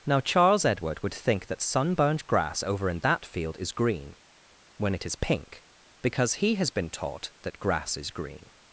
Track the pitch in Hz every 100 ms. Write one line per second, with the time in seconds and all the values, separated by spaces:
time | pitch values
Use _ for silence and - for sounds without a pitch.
0 | - 139 - 180 180 208 139 98 80 78
1 | 101 - - 101 - - - 135 151 180
2 | 147 156 - 104 76 78 92 101 95 87
3 | 131 160 - 92 80 - 90 - 117 87
4 | 71 - _ _ _ - - - 104 98
5 | 87 - - 113 - - - - - -
6 | 127 127 117 - 208 208 156 - 82 -
7 | 76 73 - - 92 - 101 82 76 80
8 | 71 - 73 71 - - -